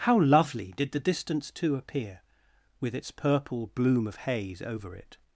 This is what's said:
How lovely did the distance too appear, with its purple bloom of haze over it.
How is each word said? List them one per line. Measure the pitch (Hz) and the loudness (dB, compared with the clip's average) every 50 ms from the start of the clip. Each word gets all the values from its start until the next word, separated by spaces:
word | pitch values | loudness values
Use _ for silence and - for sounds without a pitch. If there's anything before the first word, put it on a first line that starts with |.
| - | 4
How | 240 247 220 | 4 4 6
lovely | 160 135 143 156 160 - - 113 104 92 - | 8 8 8 6 6 4 -4 -8 -8 -8 -4
did | - 143 139 - | -4 -4 -2 -2
the | 143 | -2
distance | - 185 175 - - - 165 151 - - | 0 0 -2 -2 -4 -2 -4 -4 -4 -6
too | _ - 175 156 143 | _ -4 -2 -2 -2
appear, | 131 - - - 143 117 101 95 92 _ _ _ _ _ _ _ _ _ _ _ _ | -2 -6 -6 -6 -6 -6 -6 -12 -16 _ _ _ _ _ _ _ _ _ _ _ _
with | 127 120 107 | -4 -4 -4
its | 127 - - | -6 -8 -10
purple | - - - 143 143 147 143 - 127 120 113 107 _ | -14 -2 0 2 2 2 0 -4 -6 -6 -6 -6 _
bloom | 127 123 127 127 120 110 | 2 4 4 4 4 2
of | 104 98 | -2 -6
haze | - - 135 127 113 98 95 92 90 | -6 -4 -4 -2 -2 -4 -6 -8 -10
over | - - 117 110 101 90 92 | -8 -8 -8 -8 -10 -12 -14
it. | 92 95 - - _ _ _ _ | -14 -16 -18 -20 _ _ _ _